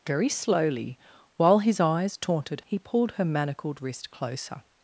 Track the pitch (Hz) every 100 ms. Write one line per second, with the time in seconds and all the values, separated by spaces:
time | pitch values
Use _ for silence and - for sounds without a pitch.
0 | - 143 254 - - 175 160 123 117 127
1 | - - _ - 170 208 214 196 165 165
2 | 190 - - 165 139 151 _ - - 240
3 | 233 - 175 151 143 139 156 147 135 -
4 | - - 123 127 - 135 _ _